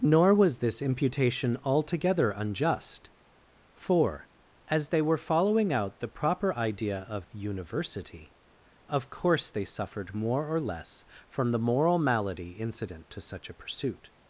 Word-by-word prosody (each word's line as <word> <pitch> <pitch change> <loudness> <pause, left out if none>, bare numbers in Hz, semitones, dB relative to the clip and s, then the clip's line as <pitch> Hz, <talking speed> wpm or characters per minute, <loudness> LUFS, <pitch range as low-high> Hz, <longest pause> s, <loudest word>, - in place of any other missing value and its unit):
Nor 165 +6 +8
was 195 -10 +6
this 120 0 -1
imputation 130 -2 +1
altogether 155 - +2
unjust; 105 -1 -2 0.6
for, - - +1 0.4
as 155 -1 +1
they 160 -2 +3
were 160 +1 +3
following 185 +7 +3
out 100 -1 -1
the 120 - -5
proper 180 - 0
idea 105 -4 -2
of 100 -5 -7
University, 100 -5 -6 0.5
of 140 -2 -2
course 170 -4 +2
they 105 - -3
suffered 100 0 -6
more 120 +8 -1
or 160 +2 0
less 85 - -6 0.2
from 125 -3 -1
the 120 - +2
moral 135 +10 +3
malady 100 - 0
incident 110 -5 -7
to - - -11
such - - -8
a - - -13
pursuit. - - -6
125 Hz, 140 wpm, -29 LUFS, 105-155 Hz, 0.6 s, Nor